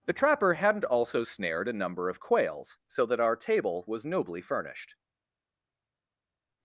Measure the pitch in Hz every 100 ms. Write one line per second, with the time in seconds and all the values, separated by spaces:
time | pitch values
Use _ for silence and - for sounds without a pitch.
0 | - 180 285 294 190 160 202 208 - 123
1 | 120 - 117 - 90 82 107 110 92 90
2 | 90 90 - 233 92 73 - - _ -
3 | 117 117 113 113 - 220 107 87 90 110
4 | 143 180 95 87 - 123 73 - - -
5 | _ _ _ _ _ _ _ _ _ _
6 | _ _ _ _ _ _